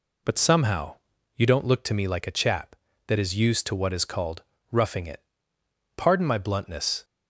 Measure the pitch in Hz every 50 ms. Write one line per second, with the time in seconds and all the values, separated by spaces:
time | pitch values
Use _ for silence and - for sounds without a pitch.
0 | _ _ _ _ _ - 107 - - - 170 170 139 107 98 80 73 - - _
1 | _ _ _ _ _ _ _ - 120 120 127 135 - 120 127 - _ - 113 101
2 | 98 92 90 87 - 98 - - - 120 101 78 - _ - _ _ _ _ _
3 | _ - 110 104 101 90 90 104 113 117 113 - - - 107 92 95 95 92 87
4 | - - - 101 87 82 82 - _ _ _ _ _ _ - 117 110 - - 98
5 | 87 80 71 - _ _ _ _ _ _ _ _ _ _ _ _ _ _ _ -
6 | - 165 190 180 180 147 120 104 90 101 98 98 - - 85 73 - - - -
7 | - _ _ _ _